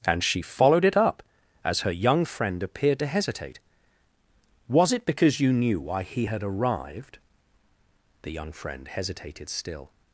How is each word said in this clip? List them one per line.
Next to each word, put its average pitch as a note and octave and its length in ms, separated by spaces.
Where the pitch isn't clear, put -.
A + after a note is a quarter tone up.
And F2 180
she - 180
followed D3+ 440
it G3 120
up - 260
as - 180
her G2 100
young B2 340
friend F#2+ 380
appeared C#3 360
to D3+ 60
hesitate. C#3 540
"Was D#3 240
it B3 140
because D3+ 340
you C3 140
knew A#2+ 260
why E2+ 220
he A#2 240
had A2 180
arrived?" G2 760
The D2+ 100
young D#2 220
friend C2+ 340
hesitated E2+ 600
still. D2 420